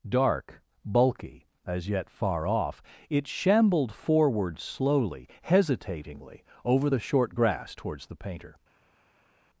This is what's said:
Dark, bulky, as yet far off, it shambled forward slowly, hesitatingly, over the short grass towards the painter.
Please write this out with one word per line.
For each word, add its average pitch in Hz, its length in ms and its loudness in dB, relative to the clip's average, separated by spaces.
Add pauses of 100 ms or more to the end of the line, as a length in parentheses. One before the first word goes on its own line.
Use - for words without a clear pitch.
Dark, 110 560 0 (200)
bulky, 107 600 0 (180)
as 90 240 -4
yet 98 220 -2
far 85 380 -2
off, 95 340 -2 (300)
it 147 160 -2
shambled 185 640 2
forward 120 680 0
slowly, 120 720 -2 (140)
hesitatingly, 139 1000 -2 (220)
over 135 240 4
the 135 140 2
short 127 340 0
grass 98 400 0
towards 78 320 -8
the - 100 -14
painter. 85 440 -12 (1000)